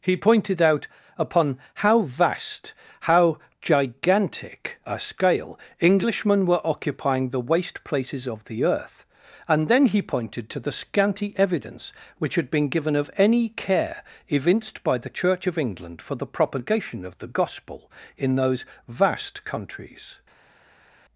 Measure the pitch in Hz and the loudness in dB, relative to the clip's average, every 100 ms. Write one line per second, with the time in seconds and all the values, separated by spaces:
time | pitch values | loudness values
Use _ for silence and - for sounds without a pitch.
0 | - 180 208 226 - 175 165 151 - _ | 0 2 4 4 2 2 4 2 -2 _
1 | _ - 160 175 147 131 - - 208 226 | _ -6 0 2 2 -4 -12 -2 2 4
2 | 156 131 165 - - - - _ - - | 2 2 2 2 -8 -12 -16 _ -20 -8
3 | - 170 170 151 _ _ - 143 139 - | 2 4 4 0 _ _ 2 2 2 -2
4 | 170 196 190 - 92 - - - - 107 | 2 2 2 -4 -14 -14 -16 -14 -8 -8
5 | - - 185 147 78 - - _ 175 196 | -8 0 2 2 -4 -16 -20 _ 4 4
6 | 233 - 208 202 180 175 165 143 143 135 | 2 -2 0 2 2 2 0 -2 -4 -2
7 | 139 131 131 127 120 170 175 - - 143 | 0 0 0 -4 0 0 0 -12 -6 -4
8 | 127 135 123 107 - 110 156 151 - - | -4 -8 -8 -10 -8 -2 0 -2 -6 -20
9 | _ _ - - - 156 156 247 262 196 | _ _ -20 -20 0 0 4 4 4 2
10 | 190 131 113 - 110 135 139 - - - | 0 -4 -4 -8 -8 -6 -6 -8 -2 2
11 | 202 202 208 - 190 170 - - - - | 2 0 -6 0 0 0 -6 -14 -16 -18
12 | - _ 147 - 135 151 147 160 147 147 | -20 _ -2 -2 0 0 0 0 0 -2
13 | 147 - 208 240 226 - - 185 101 - | -2 2 4 4 0 -6 0 0 0 -8
14 | - - _ 143 143 214 - - 160 127 | -16 -20 _ 0 2 0 -2 -6 -2 -2
15 | 120 - 185 180 185 165 127 92 87 85 | -4 -2 -2 0 -2 -2 -4 -6 -12 -14
16 | - 127 131 - 151 139 123 220 - 110 | -10 -8 -8 0 0 0 -2 -2 -2 -10
17 | 92 - - 123 180 - - 71 _ - | -10 -12 -8 -2 -2 -4 -14 -16 _ -20
18 | - _ 131 131 131 131 - - - 120 | -20 _ -2 0 0 -2 -6 -20 -16 0
19 | 190 - - - - 123 95 - - - | 0 0 -8 -12 -8 -8 -8 -14 -16 -18
20 | - - _ _ _ _ _ _ _ _ | -20 -20 _ _ _ _ _ _ _ _
21 | _ | _